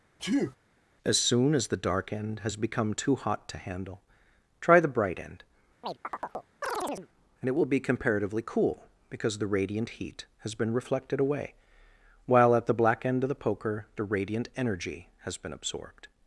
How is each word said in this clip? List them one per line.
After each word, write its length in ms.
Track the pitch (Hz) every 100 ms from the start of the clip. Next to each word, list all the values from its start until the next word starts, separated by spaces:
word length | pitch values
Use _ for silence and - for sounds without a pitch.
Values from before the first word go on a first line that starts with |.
| _ _ - 269 156 - _ _ _ _
As 160 | - 110
soon 360 | - 120 135
as 140 | 151 107
the 100 | 95
dark 340 | 95 92 -
end 280 | 107 107 107
has 160 | 110 104
become 360 | 110 - 110
too 220 | 101 -
hot 340 | 131 110 107 -
to 100 | 76
handle 440 | - 92 95 92 _ _ _ _ _ _
try 200 | - 170
the 80 | 160
bright 300 | 120 101 80
end, 240 | 76 85 - _ _ _ 226 165 - - - 180 - _ 523 370 339 214 170 _ _ _
and 60 | 127
it 80 | 135
will 100 | 139
be 140 | 135
comparatively 640 | - 123 - 104 101 107 -
cool, 400 | 233 143 - - _ _
because 300 | 120 117 104
the 80 | 104
radiant 420 | 101 98 104 117
heat 380 | - 87 - - _
has 140 | 110
been 180 | 110 113
reflected 480 | 120 - 131 - 139
away, 360 | 139 143 - - _ - - _ _ _ -
while 260 | 123 120
at 140 | 120 -
the 80 | 117
black 280 | 113 120
end 200 | 131 127
of 40 | 131
the 80 | 139
poker 520 | 123 101 110 107 - -
the 80 |
radiant 460 | 101 101 98 110 117 -
energy 540 | 123 92 90 78 - _
has 140 | - -
been 180 | 82
absorbed. 540 | 67 - - - - - _